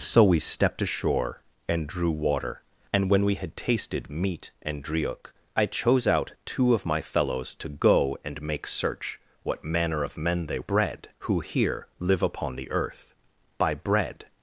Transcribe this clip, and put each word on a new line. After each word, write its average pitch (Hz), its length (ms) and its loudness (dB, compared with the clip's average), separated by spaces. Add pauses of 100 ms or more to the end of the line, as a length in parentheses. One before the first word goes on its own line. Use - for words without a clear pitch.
So - 200 6
we 90 160 6
stepped - 420 0
ashore 69 600 -2 (280)
and 85 180 0
drew 87 240 0
water, 73 520 -2 (280)
and 98 180 2
when 98 140 4
we 101 120 2
had 90 200 -8
tasted - 540 -2
meat 85 420 -4 (100)
and 73 220 -6
driuk, 73 500 -4 (220)
I 107 120 2
chose 123 400 2
out 78 260 0 (100)
two 123 300 2
of 107 120 0
my 78 160 0
fellows 67 540 -2
to - 140 -8
go 73 560 4
and 71 160 -8
make 76 260 -6
search, - 540 -6 (220)
what 73 200 -4
manner 80 400 0
of 71 160 -4
men 85 300 -2
they 71 120 -4
bread, 95 500 -2 (100)
who 92 220 0
here 78 480 -2 (100)
live 92 240 2
upon 78 320 -4
the 65 160 -10
earth, 76 420 -4 (460)
by 80 160 2
bread. 101 500 -2 (180)